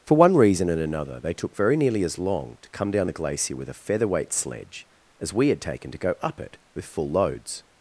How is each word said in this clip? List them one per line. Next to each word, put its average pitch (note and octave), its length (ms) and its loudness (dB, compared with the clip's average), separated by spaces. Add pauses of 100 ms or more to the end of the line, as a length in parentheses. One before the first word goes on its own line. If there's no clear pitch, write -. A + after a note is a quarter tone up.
For D3+ 120 6
one F3+ 180 8
reason G2 340 6
and E2 120 0
another D2+ 380 -4
they E2 140 -4
took - 220 -8
very A2 220 2
nearly A#2+ 260 2
as E2 140 -2
long E2 440 -4
to - 100 -20
come G2+ 200 -4
down G2 160 0
the F2 80 -4
glacier C#2+ 440 -4
with C2 120 -8
a - 60 -12
featherweight G2+ 580 -2
sledge - 540 -8 (320)
as - 140 -8
we C3 160 2
had F#2 120 0
taken C2 300 -8
to C2+ 80 -12
go F#2 240 -2
up - 180 -6
it - 160 -14 (180)
with E2+ 100 -8
full D2 260 -4
loads. D#2 520 -2 (180)